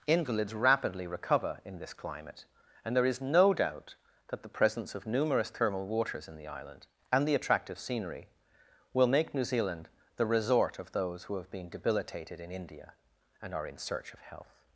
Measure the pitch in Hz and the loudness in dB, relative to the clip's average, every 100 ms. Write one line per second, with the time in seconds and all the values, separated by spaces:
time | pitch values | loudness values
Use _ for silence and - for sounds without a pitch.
0 | - 170 135 107 104 107 127 135 110 92 | 4 2 4 0 0 4 4 4 2 -4
1 | 90 87 - 143 90 78 101 90 80 - | -6 -6 2 2 2 -6 -10 -10 -10 -8
2 | 85 73 78 - - _ _ - - 127 | -8 -8 -12 -16 -20 _ _ -10 0 2
3 | 127 123 135 165 196 165 85 76 - - | 2 0 2 6 6 4 0 -2 -16 -20
4 | _ _ - 117 110 - 110 - 101 98 | _ _ -10 -10 -10 2 2 2 -6 -8
5 | 110 123 156 127 107 - 110 98 98 110 | -2 0 2 0 -2 0 0 0 -2 -2
6 | 110 76 78 80 76 71 69 69 - _ | -2 -4 -10 -12 -10 -10 -12 -16 -20 _
7 | _ 135 147 143 - 123 - 87 - 123 | _ 2 4 0 4 2 2 -10 -4 -4
8 | 92 71 - _ _ _ _ _ _ 127 | -4 -8 -12 _ _ _ _ _ _ 4
9 | 123 139 160 143 123 123 98 85 - _ | 6 4 2 -2 0 0 0 -4 -10 _
10 | _ - 110 113 107 123 95 - 92 104 | _ -4 2 2 4 4 4 -2 -4 -2
11 | 92 90 - 98 87 95 87 92 117 107 | -2 -4 -6 -6 -4 -10 -8 -2 0 0
12 | - 87 80 85 85 92 87 76 80 _ | -2 -10 -10 -12 -8 -8 -8 -12 -16 _
13 | _ _ _ _ 101 87 76 71 - 80 | _ _ _ _ -6 -4 -6 -8 -4 -4
14 | - - - 82 - _ _ | -6 -18 -16 -16 -16 _ _